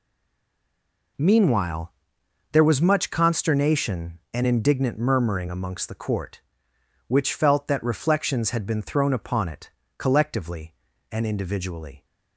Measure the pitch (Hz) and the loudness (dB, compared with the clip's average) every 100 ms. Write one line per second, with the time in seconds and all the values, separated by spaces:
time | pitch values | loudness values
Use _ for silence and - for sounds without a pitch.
0 | _ _ _ _ _ _ _ _ _ _ | _ _ _ _ _ _ _ _ _ _
1 | _ - 160 226 185 110 87 80 85 _ | _ 0 4 6 6 4 0 -4 -8 _
2 | _ _ _ _ _ 151 156 139 175 196 | _ _ _ _ _ 4 4 4 4 2
3 | - - 170 165 - 143 147 151 - 90 | 0 0 0 2 0 2 2 0 -2 -4
4 | 82 82 _ 120 123 120 113 131 131 - | -6 -12 _ -2 0 2 2 2 0 -2
5 | 123 131 120 95 87 90 92 92 - - | 0 2 2 -2 -4 -4 -6 -8 -10 -8
6 | - 107 71 - _ _ _ _ _ _ | -4 -4 -4 -16 _ _ _ _ _ _
7 | _ 131 - - 151 143 - 139 120 110 | _ 0 0 0 2 2 0 -4 -2 -4
8 | - 151 - 127 113 120 101 107 - 147 | 0 -2 0 -2 -2 -4 -2 -4 -2 0
9 | 139 127 - 117 90 73 - _ _ _ | 0 -2 -2 -4 -4 -8 -18 _ _ _
10 | 131 139 151 107 82 82 78 _ _ _ | 2 2 2 -4 -6 -10 -12 _ _ _
11 | _ 110 110 104 90 98 90 82 76 65 | _ -4 -2 -2 -2 -4 -4 -8 -10 -16
12 | _ _ _ | _ _ _